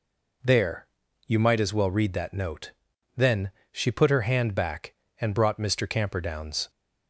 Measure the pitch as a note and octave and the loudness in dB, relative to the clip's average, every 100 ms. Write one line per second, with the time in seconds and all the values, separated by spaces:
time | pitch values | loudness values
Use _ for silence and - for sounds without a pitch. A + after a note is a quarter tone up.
0 | _ _ _ _ B2 B2 F2+ E2 _ _ | _ _ _ _ 2 4 4 -4 _ _
1 | _ _ - A2 A2+ A2+ G2+ G#2+ G2 G2 | _ _ -2 2 4 4 2 0 0 2
2 | G#2 F2+ E2+ F#2+ F#2 D#2 - _ _ _ | 0 -2 -6 -6 -6 -6 -14 _ _ _
3 | _ - C3 G#2+ F#2+ _ _ - B2+ - | _ 0 2 2 -4 _ _ -4 -4 2
4 | D3+ C#3 A2 B2+ A#2 G2 E2+ D2+ - _ | 2 4 0 0 0 -2 -4 -6 -14 _
5 | _ _ A2+ G2+ G#2+ G#2+ G#2 - G2+ A2+ | _ _ -2 2 0 0 -4 -2 -2 -2
6 | G#2 F#2+ E2+ D#2 D#2 D2 - _ _ _ | -2 -4 -6 -8 -8 -8 -10 _ _ _